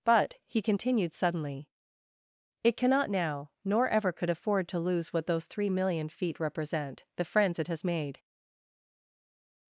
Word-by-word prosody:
"But," 235 - +5
he 225 - 0
continued 210 -3 +1
suddenly, 150 -5 -1 0.9
"it 235 -1 +5
cannot 265 0 +3
now, 155 -7 -2
nor 220 +6 +3
ever 215 -4 +2
could 175 +1 -2
afford 190 +2 0
to 175 - -1
lose 170 -1 -1
what 165 -1 -1
those 165 -2 0
three 205 -2 -2
million 185 -4 0
feet 165 +1 -4
represent, 155 -3 -3
the 175 - 0
friends 190 -1 +3
it 160 - -2
has 165 0 -3
made. 160 -6 -2
175 Hz, 150 wpm, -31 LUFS, 160-205 Hz, 0.9 s, But